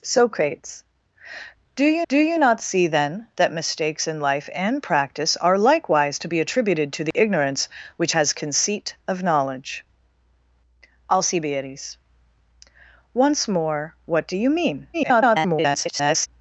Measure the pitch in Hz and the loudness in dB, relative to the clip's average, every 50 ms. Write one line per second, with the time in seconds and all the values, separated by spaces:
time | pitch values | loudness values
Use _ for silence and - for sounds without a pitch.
0 | - - - - 240 226 - - 156 143 147 - _ - - - _ _ _ _ | -6 0 2 2 2 2 2 -2 -2 -2 -2 -8 _ -20 -20 -20 _ _ _ _
1 | _ _ _ _ - - - - - - _ _ _ _ _ - 277 302 311 330 | _ _ _ _ -20 -20 -18 -18 -18 -20 _ _ _ _ _ 2 2 2 2 2
2 | 339 _ 262 294 311 320 339 330 294 247 226 - - - - 185 175 165 156 147 | 0 _ 2 2 2 2 2 4 4 4 4 2 -2 -2 0 2 2 4 2 2
3 | 147 143 160 214 226 _ _ - 180 - 139 165 151 - - - 156 156 156 - | 0 0 -4 -8 -12 _ _ 0 0 2 2 -4 -6 -6 -4 -2 -2 -4 -2 -4
4 | - 160 156 156 147 139 139 143 - - - 170 185 214 269 285 - - 180 143 | -6 -6 -4 -2 0 0 0 0 -4 -8 -6 -4 -2 -2 -2 -4 -2 0 0 0
5 | 139 135 _ - 147 160 - - - 175 185 196 208 254 311 330 - - 165 147 | 0 0 _ -4 -2 -2 -2 0 2 2 4 4 6 4 4 4 2 2 2 2
6 | 147 143 139 - - 170 170 165 156 - - 254 240 208 175 156 151 143 - - | 2 2 -2 -6 -8 -4 -2 -2 -2 0 -2 0 0 2 0 0 0 -2 -4 -4
7 | 156 156 - - 220 220 196 160 143 139 139 - - - - - - - _ - | -6 -4 -2 -2 -2 0 0 0 0 0 -2 -4 -6 -8 -10 -20 -20 -20 _ -4
8 | 175 156 - 165 151 147 - - 165 147 139 - - - 208 202 _ - - _ | -4 0 0 0 0 0 -2 -4 -6 -4 -2 -2 -2 -2 -4 -6 _ -12 -16 _
9 | _ - 190 185 185 180 160 147 135 135 131 127 131 - - - - _ _ _ | _ -6 -4 -2 0 2 2 2 0 0 -4 -8 -10 -12 -14 -14 -14 _ _ _
10 | _ _ _ _ _ _ _ _ _ _ _ _ _ _ _ _ - _ _ _ | _ _ _ _ _ _ _ _ _ _ _ _ _ _ _ _ -20 _ _ _
11 | _ - 185 190 185 - - 170 156 147 143 139 135 135 135 143 - - - _ | _ 0 0 2 2 0 -2 -2 -2 -2 -4 -4 -6 -8 -14 -14 -16 -16 -18 _
12 | _ _ _ _ _ _ _ _ _ _ _ _ - _ _ _ - - _ _ | _ _ _ _ _ _ _ _ _ _ _ _ -20 _ _ _ -20 -20 _ _
13 | _ _ _ 233 262 285 294 - - - 196 170 160 156 151 147 151 160 _ _ | _ _ _ 2 4 4 2 0 -2 -2 0 0 0 0 -2 -2 -4 -8 _ _
14 | _ - 165 156 151 - 185 190 226 269 302 349 339 226 285 269 - _ - 330 | _ 0 0 0 0 -2 -4 0 0 2 2 2 0 -2 -2 -4 -12 _ -4 -4
15 | 294 - 254 226 240 240 220 160 160 175 165 156 160 143 139 - - 170 - - | 0 2 4 4 6 4 4 4 2 0 2 2 2 2 0 0 -4 -6 -4 0
16 | 143 147 160 - - - _ _ | 0 2 2 0 -2 -6 _ _